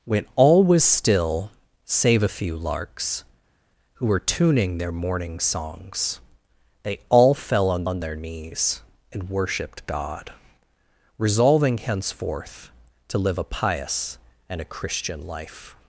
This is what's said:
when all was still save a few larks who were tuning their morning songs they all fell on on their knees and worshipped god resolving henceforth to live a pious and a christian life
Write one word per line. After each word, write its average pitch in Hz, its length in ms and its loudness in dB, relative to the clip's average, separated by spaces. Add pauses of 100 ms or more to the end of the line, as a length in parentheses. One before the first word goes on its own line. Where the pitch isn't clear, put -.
when 104 220 -2 (100)
all 156 280 8
was 175 200 6
still 87 680 0 (340)
save 117 380 2
a 104 60 0
few 82 280 -6
larks - 680 -6 (720)
who 127 120 -6
were 98 140 2
tuning 117 580 2
their 87 140 -4
morning 85 480 -4
songs 82 800 -6 (640)
they 101 160 -6 (100)
all 123 240 8
fell 101 340 0
on 90 180 0
on 92 180 -2
their 80 140 -6
knees 80 680 -6 (280)
and 95 200 -8
worshipped - 560 -4
god 76 460 -8 (840)
resolving 120 600 4
henceforth - 920 -6 (380)
to - 80 -4
live 95 220 0
a 85 60 -4
pious - 760 -6 (280)
and 87 140 -8
a - 100 -12
christian - 560 -8
life 80 500 -14 (120)